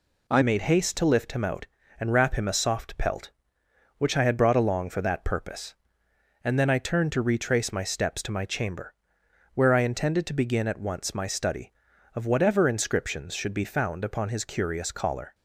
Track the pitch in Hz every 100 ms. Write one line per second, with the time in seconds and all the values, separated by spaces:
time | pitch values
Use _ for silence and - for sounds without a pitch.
0 | _ _ _ 127 123 104 - 165 - -
1 | 165 120 - 123 98 64 - _ _ -
2 | 113 123 131 - 104 - 113 113 - -
3 | - - - _ _ _ _ _ _ _
4 | 143 147 123 117 117 123 110 92 90 -
5 | 92 87 - 87 - - - _ _ _
6 | _ _ _ _ 127 131 139 127 - 170
7 | 160 131 120 117 - 123 - 98 95 -
8 | 92 - - 101 98 - 107 87 - _
9 | _ _ _ _ _ - 131 127 120 123
10 | 151 165 175 139 120 117 110 - 101 90
11 | - 98 95 - 98 67 64 _ _ _
12 | _ 120 117 127 190 202 156 113 - 110
13 | - 78 76 - 104 101 98 147 107 85
14 | 101 - 104 113 - - 87 85 82 -
15 | 90 65 - _